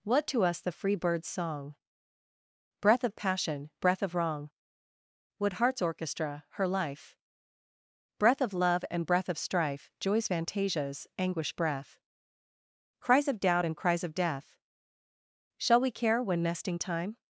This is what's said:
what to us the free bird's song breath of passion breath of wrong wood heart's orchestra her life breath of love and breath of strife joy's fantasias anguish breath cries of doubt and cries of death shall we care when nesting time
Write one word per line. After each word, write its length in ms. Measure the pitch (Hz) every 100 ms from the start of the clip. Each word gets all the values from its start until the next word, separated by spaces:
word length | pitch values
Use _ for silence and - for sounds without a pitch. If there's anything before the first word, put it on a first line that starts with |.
what 220 | 202 262 -
to 160 | 247
us 180 | 180 170
the 100 | 180
free 240 | - 196
bird's 320 | 202 175 170 -
song 480 | - 170 147 143 - _ _ _ _ _ _ _ _ _ _
breath 220 | 202 247
of 120 | 226
passion 540 | - 196 185 - 147 147 _
breath 200 | 180 185
of 140 | 185
wrong 340 | 170 165 151 147 _ _ _ _ _ _ _ _ _
wood 160 | 202
heart's 260 | 185 240 254
orchestra 680 | 170 - 160 - 156 147 _
her 160 | - 185
life 480 | 190 156 147 - _ _ _ _ _ _ _ _ _ _ _
breath 240 | 214 269
of 100 | 226
love 320 | 185 180 175 -
and 160 | 175
breath 240 | 160 180 185
of 80 | 160
strife 540 | - 180 151 143 - _
joy's 280 | 190 214
fantasias 840 | - 170 165 208 196 160 139 139 - -
anguish 320 | 185 170 156
breath 480 | - 165 139 131 _ _ _ _ _ _ _ _ _ _ _
cries 260 | - 262 285
of 140 | 220
doubt 260 | 185 175
and 100 | 170
cries 300 | 160 180 170
of 100 | 165
death 440 | 160 175 170 - _ _ _ _ _ _ _ _ _ _ _
shall 240 | - 240
we 120 | 254
care 300 | - 226 233
when 220 | 220 170
nesting 340 | 170 170 - 170
time 380 | - 170 185 233 _